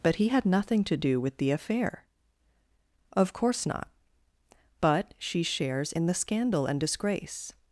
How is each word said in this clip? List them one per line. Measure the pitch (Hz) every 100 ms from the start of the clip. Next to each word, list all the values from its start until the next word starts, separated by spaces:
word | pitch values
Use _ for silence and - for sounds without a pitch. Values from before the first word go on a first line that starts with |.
"But | 165
he | 165 214
had | 262
nothing | 196 185 196 220
to | 202 156
do | 151 127
with | 131 -
the | 135
affair." | 147 - 226 226 - _ _ _ _ _ _ _ _ _ _ _
"Of | - 185
course | - 240 240 156
not. | - - _ _ _ _ _ _ _ _ _
But | 160 151 202 -
she | - 175
shares | 170 - 135 131 147
in | - 165
the |
scandal | 185 - 214 247 175 135
and | 143
disgrace. | 156 - 202 202 - - - - _